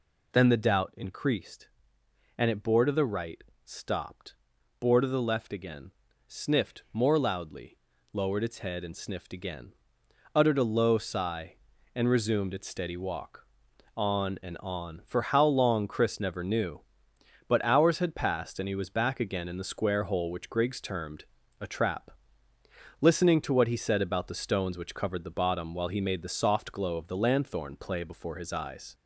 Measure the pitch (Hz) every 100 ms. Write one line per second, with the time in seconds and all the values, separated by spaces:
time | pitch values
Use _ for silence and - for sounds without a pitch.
0 | _ _ _ 123 123 117 110 98 95 -
1 | 95 - 143 107 - - - _ _ _
2 | _ _ _ - 117 104 113 113 131 143
3 | 135 98 85 - - _ - - - 90
4 | 73 - - _ _ _ _ _ 123 120
5 | 131 131 117 110 - 98 87 73 69 _
6 | _ _ _ - - 147 117 - _ 107
7 | 131 156 123 90 82 71 62 _ _ _
8 | _ 101 98 101 113 - 98 87 87 82
9 | - 92 _ 92 95 73 60 _ _ _
10 | _ _ - 156 156 139 120 110 117 113
11 | - 101 87 82 82 _ _ _ _ 123
12 | 120 123 107 107 98 95 - - 87 87
13 | 92 82 - - _ _ _ _ _ -
14 | 104 101 98 95 90 87 95 90 85 82
15 | - 127 - 143 151 135 123 110 101 -
16 | 113 - 98 90 90 113 92 73 _ _
17 | _ _ _ _ _ 117 117 131 165 160
18 | 175 - 117 82 85 - 95 98 95 110
19 | 120 127 107 92 87 90 95 - 107 104
20 | 101 95 85 87 - 113 123 127 - 95
21 | 78 76 - _ _ _ 101 - 110 80
22 | - - _ _ _ _ _ - - _
23 | 156 160 180 160 - 127 117 117 - 104
24 | 92 92 - 95 - 101 92 87 87 -
25 | 98 90 85 85 90 87 82 85 87 101
26 | 98 92 90 - 110 104 - - 92 82
27 | 82 95 117 135 143 90 71 76 - 90
28 | 82 85 85 80 85 85 71 67 - -